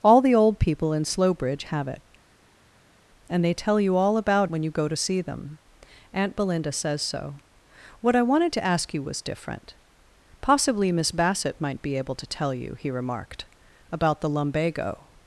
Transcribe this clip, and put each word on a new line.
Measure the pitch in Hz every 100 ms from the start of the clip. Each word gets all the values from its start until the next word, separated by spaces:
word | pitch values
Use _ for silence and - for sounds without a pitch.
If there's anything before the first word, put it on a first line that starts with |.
All | 208 240
the | 262
old | 233 220 208
people | - 151 156
in | 156
Slowbridge | 156 - 185 180 127 139
have | - 151 139
it, | - _ _ _ _ _ _ _ _ _ _ _ _ -
and | 175
they | 170
tell | 170 - 214
you | 196 185
all | 196 220
about | 208 202 190
when | 160
you | 160
go | 156 151
to | 156
see | - 185
them. | 170 - 143 156 _ _ - - -
Aunt | 190 196 -
Belinda | 196 170 151
says | 139 156 147
so. | - - 143 143 _ _ _ - - -
What | 233 240
I |
wanted | 240 294 339
to | 226
ask | 185 175 -
you | 156
was | 139 -
different" | - - - 113 - - _ _ _ _ _ -
"Possibly | - 285 - 214 190
Miss | 170 160
Bassett | 170 175 196 143 -
might | 147 131
be | 147 135
able | 135
to | 131 -
tell | - 147
you," | 127 120 -
he | 143
remarked. | 127 127 117 - - - _ - - -
"About | 160 160 151
the | 151
lumbago? | 147 147 147 165 156 98 - - -